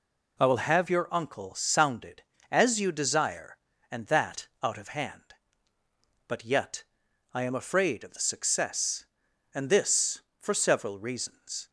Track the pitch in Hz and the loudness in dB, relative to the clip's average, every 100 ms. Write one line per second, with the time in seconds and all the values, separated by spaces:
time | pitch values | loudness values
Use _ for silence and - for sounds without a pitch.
0 | _ _ _ _ 131 120 131 170 180 175 | _ _ _ _ 4 4 4 2 4 0
1 | 170 175 156 - 95 - - - 151 113 | 0 -4 -4 -10 -10 -6 0 4 4 2
2 | 87 - _ _ _ 143 240 220 196 147 | -10 -18 _ _ _ 4 4 2 -2 0
3 | 135 151 131 87 - - _ _ _ 120 | 0 2 0 -4 -14 -20 _ _ _ -10
4 | 104 151 101 87 - _ 120 107 101 147 | 2 2 2 -8 -16 _ -4 -4 -10 -6
5 | 123 - _ - _ _ _ _ _ _ | -6 -10 _ -20 _ _ _ _ _ _
6 | _ _ _ 117 113 135 - - - _ | _ _ _ -8 0 0 0 -12 -14 _
7 | _ _ _ 123 127 127 - 180 185 104 | _ _ _ -6 -4 -4 0 0 2 -2
8 | 95 - - - - - 143 - - - | -10 -6 -6 -2 -2 -2 -2 -2 -4 -4
9 | _ _ _ _ _ 143 135 190 - - | _ _ _ _ _ -8 2 2 4 0
10 | - - _ _ - 202 - 143 110 101 | 0 -4 _ _ -4 0 2 2 0 -6
11 | 113 123 - _ - - - | -6 -6 -8 _ -12 -12 -10